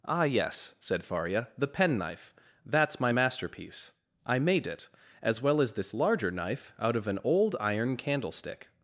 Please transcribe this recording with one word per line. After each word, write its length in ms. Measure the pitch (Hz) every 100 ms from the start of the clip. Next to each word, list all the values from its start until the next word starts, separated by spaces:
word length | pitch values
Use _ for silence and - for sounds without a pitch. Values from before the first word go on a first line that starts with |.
"Ah, 180 | - 165
yes," 520 | 151 117 76 - - -
said 240 | - 87
Faria; 460 | - 90 85 101 127 -
"the 100 | 139
penknife. 680 | - 185 117 82 85 - _ - _
That's 360 | - 147 151 -
my 120 | 123
masterpiece. 800 | 120 127 - 87 - 82 - - _ _ _
I 140 | - 127
made 280 | 156 185 101
it, 220 | 76 - _ - -
as 200 | 117 113
well 200 | 139 151
as 120 | 127
this 200 | - 95
larger 380 | 110 170 220 101
knife, 420 | 90 87 120 - -
out 180 | 113 117
of 100 | 104
an 120 | 98
old 320 | 120 175 214 -
iron 360 | 104 104 120 127
candlestick." 720 | - 143 92 - - - - _